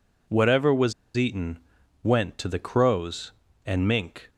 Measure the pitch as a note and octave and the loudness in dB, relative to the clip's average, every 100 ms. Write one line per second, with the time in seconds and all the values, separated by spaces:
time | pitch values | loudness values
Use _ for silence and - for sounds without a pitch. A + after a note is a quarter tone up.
0 | _ _ _ A2 A2+ C3 D3 C3 B2+ - | _ _ _ 2 4 4 4 2 0 -2
1 | _ B2 B2 G2 E2+ E2 _ _ _ _ | _ -4 -2 -4 -6 -8 _ _ _ _
2 | G#2+ A#2+ F2+ - F#2+ F2+ - A#2+ B2+ F#2+ | 0 0 0 -8 -6 -6 -2 2 2 2
3 | E2+ - - _ _ _ - F#2+ F#2+ A#2 | -4 -10 -14 _ _ _ -4 0 0 0
4 | E2+ - - | -4 -16 -20